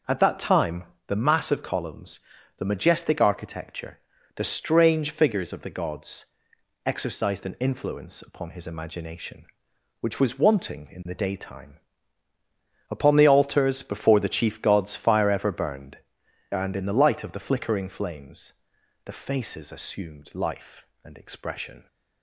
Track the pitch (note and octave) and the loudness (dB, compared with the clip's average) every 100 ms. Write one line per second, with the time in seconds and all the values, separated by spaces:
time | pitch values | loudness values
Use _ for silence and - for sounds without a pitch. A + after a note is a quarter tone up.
0 | - C3+ F#3+ - - F3+ F#2+ F2 - _ | -2 2 2 2 2 4 4 -2 -10 _
1 | - G2+ C3+ D#3+ - C#3 - F2+ E2+ - | -4 0 2 2 2 0 -2 -4 -4 -10
2 | - - _ - _ _ G2 G2+ E3 E3 | -10 -10 _ -20 _ _ -2 2 2 2
3 | - D3+ G#2+ G2 G#2 - - - - - | 0 2 2 2 -6 -8 -10 -12 -14 -16
4 | _ _ _ - G#2 - - D#3+ E3 D#3+ | _ _ _ -2 2 2 2 4 4 4
5 | C#3+ - D3 G#2 F2 F2 G2 F2 E2 D2 | -4 0 2 2 -4 -8 -8 -6 -6 -6
6 | - - - _ _ _ _ _ - B2+ | -8 -8 -10 _ _ _ _ _ -4 -2
7 | B2 - G#2 G2 G2 - C3 B2 F#2+ C#2+ | 0 0 0 -2 -6 -4 -2 -2 -6 -8
8 | D2 - - - E2 F2 E2+ E2 E2 E2+ | -8 -10 -10 -12 -10 -8 -10 -8 -8 -8
9 | E2 E2+ - - - _ _ _ _ _ | -8 -10 -12 -14 -20 _ _ _ _ _
10 | A#2 - B2+ - E3+ A3 - C#2+ D2 F2+ | -6 0 0 4 4 4 -2 -6 -10 -12
11 | F2+ F2+ G2 G2 - C#2 C#2+ D2 _ _ | -8 -2 -2 -4 -10 -14 -16 -20 _ _
12 | _ _ _ _ _ _ _ _ _ G#2+ | _ _ _ _ _ _ _ _ _ 2
13 | D3 D3 D3 C#3 C#3 D3 C3+ C3 - G2+ | 4 8 8 8 4 2 2 0 -4 0
14 | - G#2+ G2 - A2+ - G#2+ G#2 F#2+ - | 6 6 4 2 0 2 4 4 2 -2
15 | - G#2+ G#2 G2+ G#2 E2+ E2 C2+ C2+ - | 2 4 4 2 -2 -2 -6 -6 -14 -20
16 | _ _ _ _ _ F#2+ F#2+ G2 G2 G#2+ | _ _ _ _ _ -4 -2 -4 -2 2
17 | D3 A2+ F2+ G2+ - C3+ - G#2 F#2 - | 2 2 -8 -10 -4 -4 -2 -4 -4 -6
18 | G2 D2+ C#2 D2 - _ _ _ _ _ | -6 -6 -12 -10 -10 _ _ _ _ _
19 | - - - C#3 A#2 - D2+ - - - | -14 -12 -4 -2 -2 -4 -8 -4 -4 -4
20 | E2+ D2 D2 F#2 F2 C#2 - - _ _ | -8 -10 -14 -4 -4 -4 -14 -20 _ _
21 | D2+ D2+ - - E2 D#2 - A#1+ _ _ | -18 -16 -10 -8 -8 -8 -12 -14 _ _
22 | _ _ | _ _